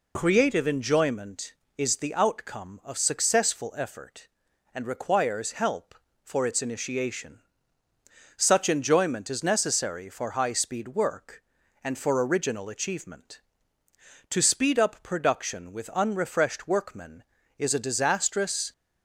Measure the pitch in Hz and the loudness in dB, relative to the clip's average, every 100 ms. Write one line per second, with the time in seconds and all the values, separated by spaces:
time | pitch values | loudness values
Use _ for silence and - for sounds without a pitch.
0 | _ - 170 202 277 180 143 139 117 151 | _ -2 4 6 4 2 0 -2 2 4
1 | 156 110 101 95 - _ _ - 139 - | 4 -2 -10 -12 -14 _ _ -4 -2 -2
2 | 147 156 214 - - 110 92 101 - 135 | -2 2 0 0 -12 -12 -12 -14 -10 -2
3 | - 143 - 226 220 - 117 - 131 - | -2 0 2 4 2 -2 -8 -6 -8 -8
4 | 67 - - _ _ _ _ 127 117 131 | -18 -20 -20 _ _ _ _ -8 -6 -6
5 | - 196 135 107 120 - 220 98 _ - | 2 2 2 0 -6 -2 -2 -2 _ -20
6 | _ _ - 139 123 - 120 117 - 127 | _ _ -4 0 0 0 -4 -6 -4 -2
7 | 127 - - - _ _ _ _ _ _ | -2 -6 -14 -20 _ _ _ _ _ _
8 | _ - - - - 190 185 151 131 160 | _ -20 -20 -2 4 6 4 0 4 4
9 | 185 117 98 131 170 214 156 - 113 87 | 4 -2 -4 -4 0 0 2 0 -2 -6
10 | 95 - 117 127 127 113 - 120 113 160 | -10 -6 -4 0 0 0 -2 -4 -6 0
11 | 190 - - - _ _ _ _ 135 131 | 0 -2 -16 -20 _ _ _ _ -6 -2
12 | 147 135 127 180 139 107 98 104 - 185 | 2 2 2 2 0 -4 -8 -6 -6 -6
13 | - 76 _ - _ _ _ _ _ _ | -10 -18 _ -20 _ _ _ _ _ _
14 | - - _ 185 156 - 269 247 214 - | -20 -20 _ 2 2 4 2 4 2 0
15 | - 180 143 123 - 92 87 104 110 185 | -6 0 2 0 -4 -8 -10 -10 -6 0
16 | 214 190 175 - 151 - - 196 - 101 | 0 0 -2 2 2 0 -2 -2 -2 -14
17 | 85 80 _ _ _ - 139 139 127 117 | -16 -18 _ _ _ -4 -2 0 -2 0
18 | 139 190 - 202 196 - - _ _ _ | 2 2 0 0 -2 -2 -6 _ _ _